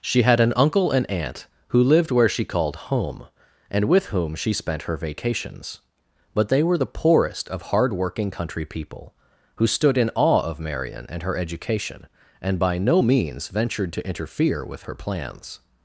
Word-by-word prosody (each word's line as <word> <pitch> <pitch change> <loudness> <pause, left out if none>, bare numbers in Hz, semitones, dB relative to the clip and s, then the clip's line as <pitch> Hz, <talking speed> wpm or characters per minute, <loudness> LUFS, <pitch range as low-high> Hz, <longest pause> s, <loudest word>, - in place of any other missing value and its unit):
She 125 -1 +3
had 120 0 +6
an 115 0 +5
uncle 155 +9 +4
and 130 -2 +1
aunt 85 -5 -5 0.2
who 125 0 +5
lived 160 +5 +5
where 120 -3 +5
she - - -1
called - - -3
"home," - - -3 0.4
and 100 +1 +1
with 190 - +4
whom 85 -6 -2
she 95 +7 -2
spent 80 -7 -4
her 85 - -2
vacations, 80 +10 -5 0.5
but 105 -1 +1
they 135 +3 +4
were 175 +1 +2
the - - 0
poorest 165 +1 +2
of - - -7
hard 125 0 +2
working 95 +2 -3
country 85 -3 -6
people, 80 0 -11 0.4
who 115 - +2
stood 135 +3 +3
in 115 -2 +3
awe - - +4
of 80 -1 -6
Marion 65 -6 -6
and 85 +1 -8
her 95 -1 -2
education, 90 +5 -4 0.4
and 95 -2 -1
by 90 -1 +1
no 125 - +4
means 115 - +1
ventured 105 -4 -2
to - - -6
interfere - - -2
with - - -11
her - - -9
plans. - - -8
105 Hz, 180 wpm, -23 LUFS, 85-125 Hz, 0.5 s, had